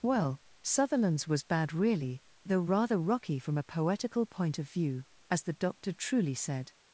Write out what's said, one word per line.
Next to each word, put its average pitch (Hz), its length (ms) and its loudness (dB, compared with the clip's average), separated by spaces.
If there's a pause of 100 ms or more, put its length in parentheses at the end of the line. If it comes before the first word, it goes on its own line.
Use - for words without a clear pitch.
Well, 202 380 2 (220)
Sutherland's 233 640 2
was 151 160 0
bad 160 300 0
really, 160 500 0 (200)
though 190 160 2
rather 196 380 2
rocky 170 400 0
from 147 200 -2
a 147 60 -2
poetical 202 640 -2
point 170 320 -4
of 147 120 -8
view, 139 340 -2 (260)
as 180 120 0
the 165 120 -4
Doctor - 380 -4
truly 175 420 0
said. 131 380 -6 (220)